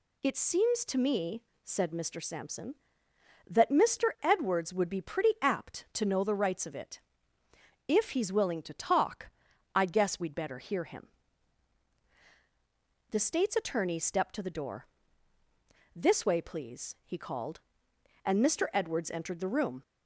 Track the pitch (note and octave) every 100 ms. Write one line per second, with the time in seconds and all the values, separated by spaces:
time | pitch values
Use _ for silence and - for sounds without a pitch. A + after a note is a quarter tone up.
0 | _ _ C4+ - - E4+ A#4 A#4+ - C4
1 | C4 A#3+ E3 A3+ _ _ - - F3 E3
2 | E3 E3+ - D#3 D3 - G#3 D4+ _ _
3 | _ _ _ - - F3+ - D4 A4+ -
4 | A4+ - D#4 G4 G#3+ F3 E3 F#3 F3 F#3+
5 | - - A4 G#4 C#4+ F3+ - - - -
6 | G#3 F#3+ G3 G3+ G3+ F#3 D#3+ C3 - -
7 | _ _ _ _ _ _ _ _ - E4+
8 | A4 C4 F#3 G3 F#3+ E3 - - - F4
9 | F#3+ - - _ _ _ _ F#3+ F#3+ G#3+
10 | G3+ - E3+ D3 D#3 B2+ - G3 D#3 A#2
11 | - _ _ _ _ _ _ _ _ _
12 | _ _ - _ _ _ _ _ _ _
13 | _ G#3+ - D#4+ G4+ A4+ - B3+ F#3 E3
14 | - - - - F3+ D#3+ C3+ G#2 - _
15 | _ _ _ _ _ _ _ _ _ E3+
16 | G#3 G#4+ G#3 E3+ - D#3+ A#2 B2+ - -
17 | _ F3 - C3+ A#2+ - _ _ _ _
18 | _ _ G3 G3 C4+ - - G3+ E3+ E3
19 | E3 E3 D#3+ E3+ F#3 C4+ G#3 B2+ _ _